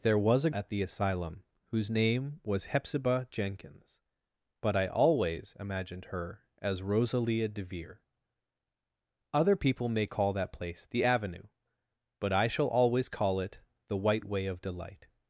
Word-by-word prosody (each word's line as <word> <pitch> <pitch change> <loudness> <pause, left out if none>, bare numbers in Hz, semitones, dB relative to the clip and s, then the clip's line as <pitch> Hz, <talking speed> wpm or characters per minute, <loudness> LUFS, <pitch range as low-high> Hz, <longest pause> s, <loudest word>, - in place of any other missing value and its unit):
There 110 -2 +5
was 115 +8 +5
a - - +5
at 100 - -5
the 100 -1 -1
asylum 95 -2 -3 0.2
whose 110 -2 -1
name 120 +7 +1
was 100 -2 -1
Hepzibah 130 -3 0
Jenkins, 100 -4 -7 0.6
but 105 -1 +1
I 95 -1 +3
always 85 +1 +3
imagined 95 -2 -6
her 85 -2 -7 0.2
as 95 -2 -2
Rosalia 115 +2 +1
DeVere. 95 -5 -9 1.4
Other 190 +7 +6
people 130 -6 +1
may 110 -2 +1
call 100 -1 +1
that 95 -2 -2
place 85 0 -9
the 120 - 0
Avenue, 105 -6 +1 0.7
but 100 -1 -1
I 110 +4 +5
shall 145 +5 +1
always 125 +1 +3
call 95 -2 +1
it 95 +1 -6 0.3
the 100 - -1
White 105 +1 +2
Way 100 -1 -2
of 95 0 -5
Delight. 90 +1 -9
105 Hz, 150 wpm, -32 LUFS, 95-115 Hz, 1.4 s, Other